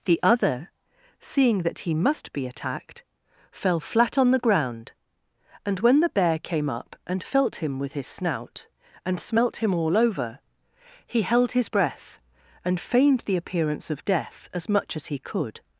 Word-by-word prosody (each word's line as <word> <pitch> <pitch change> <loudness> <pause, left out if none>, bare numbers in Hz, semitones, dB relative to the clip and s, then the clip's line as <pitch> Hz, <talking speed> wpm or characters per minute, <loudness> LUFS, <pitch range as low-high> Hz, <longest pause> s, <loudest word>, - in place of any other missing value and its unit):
The 170 -3 +4
other, 175 - +3 0.5
seeing 240 -8 +2
that 170 - -2
he 165 - -2
must 230 - 0
be 135 -3 -3
attacked, 125 - -7 0.5
fell 180 -3 0
flat 230 - +2
on 255 -2 +6
the 260 - +4
ground, 130 - 0 0.7
and 200 -2 -2
when 240 +7 +6
the 340 +2 +3
Bear 170 - +2
came 150 -4 -2
up 115 - -8
and 185 +1 -3
felt 275 -1 +1
him 145 -5 -3
with 140 0 -5
his 140 -3 -5
snout, - - -5 0.4
and 185 -1 -1
smelt 230 +1 +1
him 215 -5 +1
all 165 +3 +1
over, 185 - +1 0.7
he 230 -3 0
held 240 +5 +3
his 250 -3 +1
breath, 200 -4 -2 0.4
and 180 0 0
feigned 260 +6 +4
the 195 -4 -1
appearance 165 -3 -2
of 150 -2 -5
death 190 -5 -2
as 175 -2 -5
much 205 -5 +1
as 155 - -5
he 145 - -4
could. - - -5
185 Hz, 170 wpm, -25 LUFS, 155-235 Hz, 0.7 s, on